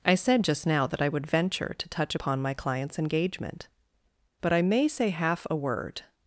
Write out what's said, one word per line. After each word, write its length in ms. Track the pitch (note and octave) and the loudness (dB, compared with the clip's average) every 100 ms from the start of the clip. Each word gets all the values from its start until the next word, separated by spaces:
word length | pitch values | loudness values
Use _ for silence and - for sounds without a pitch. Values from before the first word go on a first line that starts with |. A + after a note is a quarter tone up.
"I 120 | - | 4
said 280 | F#3 - B3+ | 2 4 4
just 220 | F#3 D3+ | 4 0
now 220 | E3 D3+ C#3+ | 2 2 2
that 140 | - | 0
I 80 | D3 | 0
would 180 | D3 D3 | 0 0
venture 480 | D#3+ F3+ - - - | 2 2 -2 -6 -6
to 120 | - | -8
touch 260 | - D3+ | -4 -2
upon 280 | E3 - C3+ | -2 -2 -2
my 140 | C3+ | -2
client's 440 | C3+ C#3 C3 C#3 - | -4 -4 -4 -4 -4
engagement. 680 | D#3 D#3 F3+ - - - - _ _ _ _ _ _ _ | -2 0 -2 -4 -10 -10 -18 _ _ _ _ _ _ _
But 120 | E3+ | 2
I 100 | E3+ | 4
may 260 | F3+ A3+ D4 | 4 4 2
say 220 | - A3 | 2 -2
half 360 | D#3+ E3 E3+ - | 0 -2 0 0
a 60 | D#3 | 0
word. 460 | C#3 A2+ - - - _ | 0 -2 -4 -10 -16 _